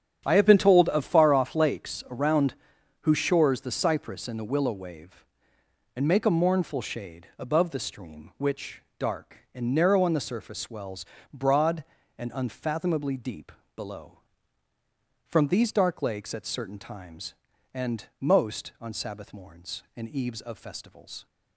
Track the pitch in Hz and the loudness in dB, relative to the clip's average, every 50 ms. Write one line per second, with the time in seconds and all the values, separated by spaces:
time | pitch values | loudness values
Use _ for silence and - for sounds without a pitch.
0 | _ _ _ _ _ 139 156 196 202 208 208 190 - 196 185 180 175 175 - - | _ _ _ _ _ 2 2 4 8 8 8 8 8 8 8 8 8 6 2 -2
1 | - - - 170 156 151 143 135 127 - - 156 156 147 104 87 - - - - | -2 4 6 6 6 8 6 4 2 0 0 0 2 2 0 -4 -8 -12 -12 -12
2 | - - 127 120 143 151 156 151 139 135 - _ _ _ _ _ _ _ _ _ | -12 -12 -6 -2 0 2 2 4 2 2 -2 _ _ _ _ _ _ _ _ _
3 | _ 156 151 - - - 180 170 156 139 131 120 - 127 - - - 170 156 147 | _ 2 2 2 2 2 4 4 4 4 2 0 -4 -8 -6 0 0 0 0 0
4 | - - 98 92 - - 113 110 110 104 131 143 143 127 107 95 92 90 85 78 | -2 -8 -12 -10 -8 -8 -6 -6 -4 -4 -2 -2 -2 -2 -4 -6 -10 -12 -12 -14
5 | 82 95 _ - _ _ _ _ _ _ _ _ _ _ _ _ _ _ _ 127 | -18 -20 _ -20 _ _ _ _ _ _ _ _ _ _ _ _ _ _ _ -2
6 | 139 151 180 214 - 220 170 165 175 180 185 190 170 - 160 131 - - - 113 | 2 2 2 4 4 2 2 4 2 2 2 2 0 -2 -4 -6 -6 -6 -8 -10
7 | 101 87 82 85 82 - _ - - 123 147 160 180 170 147 127 - - - 110 | -10 -10 -14 -16 -20 -20 _ -14 -6 0 2 2 2 0 -2 -6 -8 -8 -10 -12
8 | 95 80 78 78 78 - _ _ 139 143 139 - - - - - _ _ _ _ | -14 -14 -14 -16 -18 -20 _ _ -2 -2 -2 -4 -10 -16 -16 -18 _ _ _ _
9 | 131 117 98 82 - _ - - _ _ _ 127 120 117 131 156 170 185 202 190 | -4 -4 -4 -6 -10 _ -20 -20 _ _ _ -6 -4 0 2 2 4 4 4 4
10 | 185 175 165 147 - - 127 110 - - 104 - - - 117 107 101 95 95 92 | 2 2 0 -2 -2 -4 -8 -10 -10 -10 -10 -10 -10 -10 -10 -10 -10 -10 -10 -12
11 | - - - - - _ - 123 135 135 135 147 156 165 170 160 - _ _ _ | -14 -16 -20 -20 -20 _ -12 -2 2 2 4 4 4 2 0 -2 -10 _ _ _
12 | _ _ _ - 123 123 - 131 127 113 - - - 156 151 160 180 180 165 151 | _ _ _ -10 -8 -6 -4 -4 -4 -4 -6 -6 -6 -4 -4 -2 -2 -2 -2 -2
13 | 139 139 135 127 110 127 104 78 78 - - _ _ _ _ - 104 98 101 85 | -2 -4 -6 -4 -6 -8 -8 -8 -14 -18 -20 _ _ _ _ -10 -10 -8 -10 -12
14 | 76 76 78 _ _ _ _ _ _ _ _ _ _ _ _ _ _ _ _ _ | -14 -16 -20 _ _ _ _ _ _ _ _ _ _ _ _ _ _ _ _ _
15 | _ _ _ _ _ _ - 160 147 139 170 214 233 214 - 214 185 180 - - | _ _ _ _ _ _ 2 2 2 4 2 0 0 2 2 0 0 0 0 -2
16 | 147 123 107 104 104 - - 107 - - - - 117 92 113 104 - - 113 98 | -4 -4 -4 -4 -8 -8 -10 -10 -8 -8 -8 -8 -8 -8 -10 -12 -12 -12 -14 -12
17 | 90 85 80 85 - - _ _ _ _ _ _ _ _ - 131 127 120 117 110 | -12 -14 -14 -14 -14 -16 _ _ _ _ _ _ _ _ -8 -6 -4 -4 -4 -6
18 | - _ _ _ 135 147 190 185 123 107 - - - - _ _ 117 113 107 - | -8 _ _ _ 0 2 2 2 2 0 -8 -10 -14 -14 _ _ -12 -10 -8 -8
19 | - 113 104 101 101 - - 104 92 85 85 85 90 - - - _ _ _ 120 | -8 -8 -10 -12 -14 -14 -14 -16 -16 -16 -20 -20 -14 -12 -12 -14 _ _ _ -10
20 | 113 113 - 139 123 120 113 110 - 120 113 - - 107 92 - - - _ 78 | -10 -6 -6 -4 -4 -4 -6 -8 -10 -12 -12 -12 -12 -14 -14 -14 -16 -16 _ -20
21 | 80 - - - - _ _ _ _ _ _ | -20 -16 -18 -18 -18 _ _ _ _ _ _